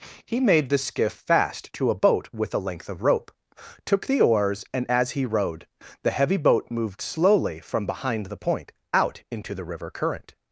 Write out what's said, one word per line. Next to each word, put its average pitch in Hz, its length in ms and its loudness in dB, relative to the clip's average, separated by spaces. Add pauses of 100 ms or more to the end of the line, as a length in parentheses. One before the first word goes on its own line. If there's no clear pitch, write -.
(240)
He 240 140 -2
made 165 300 4
the 139 100 2
skiff - 340 -2
fast - 600 0
to 127 180 0
a 104 40 2
boat 107 380 2
with 107 220 -2
a 107 40 2
length 92 300 -6
of 92 140 -8
rope, 127 280 0 (540)
took - 220 0
the 269 120 0
oars, 104 540 2
and - 140 -4
as 123 240 2
he 135 140 -2
rowed, 98 420 -2 (360)
the 117 80 2
heavy 139 260 0
boat 135 320 2
moved 113 320 -4
slowly 156 580 2
from 107 260 -4
behind 107 420 -4
the 98 100 -10
point 113 340 -4 (220)
out - 360 -2
into 107 240 -8
the 92 120 -8
river 82 240 -8
current. 127 480 -6 (160)